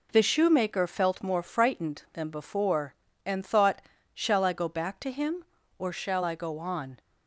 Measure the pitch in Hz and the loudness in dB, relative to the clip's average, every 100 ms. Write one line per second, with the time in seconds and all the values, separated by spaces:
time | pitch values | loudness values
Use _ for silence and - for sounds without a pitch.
0 | _ 220 208 - 339 302 214 196 180 - | _ 2 4 4 6 6 4 0 -2 2
1 | 185 185 190 180 - - 240 - 160 147 | 0 0 -2 -2 -2 2 2 2 -6 -6
2 | _ - 156 156 - 202 202 156 143 _ | _ -8 -8 -8 -6 -2 0 0 -2 _
3 | _ _ 196 190 190 220 196 - _ _ | _ _ -6 -6 0 2 2 0 _ _
4 | _ - - 202 185 175 165 165 170 - | _ -8 0 2 2 0 -4 -4 -6 -6
5 | 269 262 302 349 - _ _ _ 185 - | -8 -4 -4 -4 -10 _ _ _ -8 -6
6 | - 185 175 165 165 156 175 175 131 131 | -4 -2 -2 -4 -6 -6 -4 -6 -6 -12
7 | _ _ | _ _